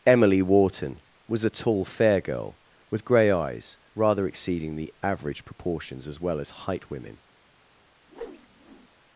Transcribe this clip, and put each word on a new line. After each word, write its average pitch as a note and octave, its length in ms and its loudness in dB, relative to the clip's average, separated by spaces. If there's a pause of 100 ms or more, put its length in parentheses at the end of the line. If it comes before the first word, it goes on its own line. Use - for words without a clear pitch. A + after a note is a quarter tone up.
Emily G#2+ 340 6
Wharton F#2 580 2 (280)
was A2 160 -2
a A2 80 0
tall, G2+ 340 -2
fair G#2 360 2
girl, A1+ 360 -8 (320)
with A2 160 -6
grey A2 240 4
eyes, C#2+ 480 -2 (160)
rather G#2 320 2
exceeding D#2+ 500 -6
the D#2 160 -8 (120)
average F2 420 -6
proportions D2 640 -8
as D2+ 120 -14
well F2 200 -4
as - 260 -12
height - 240 -8
women. A#1+ 320 -14 (1900)